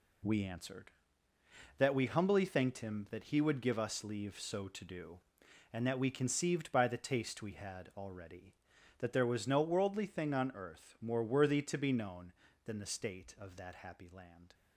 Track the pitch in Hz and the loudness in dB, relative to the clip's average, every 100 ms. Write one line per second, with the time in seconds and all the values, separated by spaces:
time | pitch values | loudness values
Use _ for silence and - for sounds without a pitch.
0 | _ _ 101 107 98 87 - 95 - _ | _ _ 0 0 0 -8 -12 -14 -18 _
1 | _ _ _ _ _ - - - 135 135 | _ _ _ _ _ -20 -20 2 4 4
2 | 123 143 190 202 185 139 131 127 113 107 | 2 4 4 4 4 2 2 0 -6 -6
3 | 101 110 - 147 151 139 120 110 107 - | -6 -10 0 2 4 2 2 2 0 -4
4 | 104 104 101 - - 104 98 - 87 90 | -6 -6 -6 -8 -8 -6 -6 -12 -12 -12
5 | 82 92 _ _ - - - 113 127 131 | -12 -16 _ _ -20 -20 -10 -2 0 2
6 | 131 - 127 - 175 175 - 135 123 120 | 0 0 -2 0 2 0 2 4 4 2
7 | - 131 107 - 104 - 98 92 87 - | -2 -2 -2 -8 -10 -10 -12 -12 -14 -12
8 | 98 90 82 87 95 _ _ - - _ | -10 -10 -14 -16 -20 _ _ -20 -20 _
9 | 123 131 120 120 123 139 160 180 196 196 | 0 4 4 2 4 4 4 4 2 0
10 | 202 - 151 135 131 107 90 80 - - | -4 -2 0 0 0 -4 -10 -12 -20 -10
11 | 113 117 110 135 147 147 143 143 139 123 | -2 0 4 6 6 6 0 -2 2 2
12 | 101 90 90 - - _ - 107 98 - | 0 -8 -14 -18 -20 _ -8 -8 -6 -6
13 | 110 92 - - 98 90 90 87 95 87 | -6 -6 -14 -16 -14 -12 -12 -12 -14 -16
14 | 87 92 87 85 87 - _ | -18 -18 -20 -20 -20 -20 _